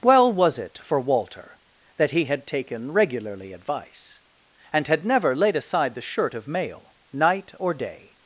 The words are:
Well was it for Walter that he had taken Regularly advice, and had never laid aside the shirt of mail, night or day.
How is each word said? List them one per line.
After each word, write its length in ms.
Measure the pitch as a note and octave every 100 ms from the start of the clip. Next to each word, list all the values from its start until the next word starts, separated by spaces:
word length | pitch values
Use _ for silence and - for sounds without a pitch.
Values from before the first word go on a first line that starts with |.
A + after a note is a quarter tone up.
Well 300 | A#3+ C4 B3
was 240 | F#3+ F3 B2+
it 220 | F2+ -
for 200 | - C#3+
Walter 600 | B2+ B2+ F#2 - - - _ _ _ -
that 120 | D3+
he 160 | E3+
had 220 | C3+ C#3+ -
taken 440 | C#3 - A#2 B2+
Regularly 600 | F3+ G3 B2 G#2+ G2 F#2+
advice, 680 | F2+ A2 C#3+ - - - - _ _ _ _ -
and 140 | D#3 D3
had 180 | D#3
never 300 | G3 C4 E3
laid 200 | C3 G#3
aside 380 | D#3+ - F3 C#3
the 80 | A#2+
shirt 320 | - - D3
of 140 | A#2 G#2+
mail, 480 | F3 C3 D#2 _ _ _
night 400 | C3+ D#3+ G3 F#3+ -
or 160 | F3+
day. 420 | D3 G#2 D#2+ - _